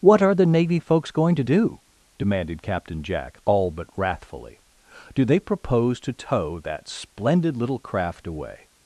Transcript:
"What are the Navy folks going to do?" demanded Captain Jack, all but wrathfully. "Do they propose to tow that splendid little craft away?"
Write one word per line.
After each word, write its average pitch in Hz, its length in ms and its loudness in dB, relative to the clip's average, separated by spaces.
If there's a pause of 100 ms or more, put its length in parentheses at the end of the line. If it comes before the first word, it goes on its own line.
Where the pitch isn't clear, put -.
"What 202 220 8
are 196 100 4
the 180 140 4
Navy 165 320 2
folks 160 320 0
going 165 240 2
to 143 80 -2
do?" 160 400 0 (360)
demanded 92 460 -2
Captain 87 400 -6
Jack, 76 420 -6
all 101 240 2
but 80 180 -10 (100)
wrathfully. 76 640 -8 (540)
"Do 135 100 2
they 147 140 2
propose 123 640 -2
to 135 100 -6
tow 87 500 -6
that 78 260 -10
splendid 156 720 -2
little 120 220 -4
craft 87 480 -6
away?" 71 400 -12 (180)